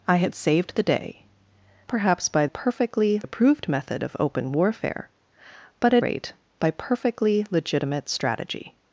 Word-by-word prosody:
I 180 -1 +6
had 185 +1 0
saved 165 +3 +1
the 215 - +2
day, 150 - -2 0.6
perhaps 200 -7 +2
by 150 -1 +3
perfectly 220 - 0
approved 260 - +2
method 135 -2 -2
of - - -6
open 130 -2 -1
warfare, 190 +9 -1 0.7
but 240 0 +4
at 240 0 +6
rate 240 - -1 0.3
by 160 - +3
perfectly 215 - 0
legitimate 145 -4 -1
strategy. - - -3
190 Hz, 135 wpm, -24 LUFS, 150-230 Hz, 0.7 s, I